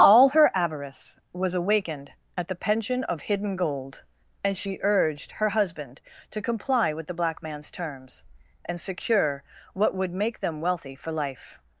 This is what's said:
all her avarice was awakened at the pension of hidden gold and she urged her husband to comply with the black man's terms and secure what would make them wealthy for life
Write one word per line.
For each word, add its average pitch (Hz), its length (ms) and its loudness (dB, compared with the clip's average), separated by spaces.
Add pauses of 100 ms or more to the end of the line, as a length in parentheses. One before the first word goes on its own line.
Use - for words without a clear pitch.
all 269 260 8
her 302 260 6
avarice 156 600 -2 (160)
was 180 220 0
awakened 175 580 0 (240)
at 175 120 -4
the 190 80 -2
pension 233 480 0
of 165 180 -4
hidden 202 340 -2
gold 143 460 -4 (420)
and 196 140 0
she 196 240 -4
urged 175 520 0
her 214 160 0
husband 175 520 -2 (300)
to 214 100 -6
comply 226 520 0
with 156 120 -6
the 175 80 -6
black 165 300 -2
man's 151 260 -6
terms 139 560 -8 (400)
and 175 160 -4
secure 180 600 0 (300)
what 202 200 2
would 185 180 -2
make 208 280 -2
them 160 200 -2
wealthy 156 360 -2
for 160 160 -6
life 147 480 -4 (220)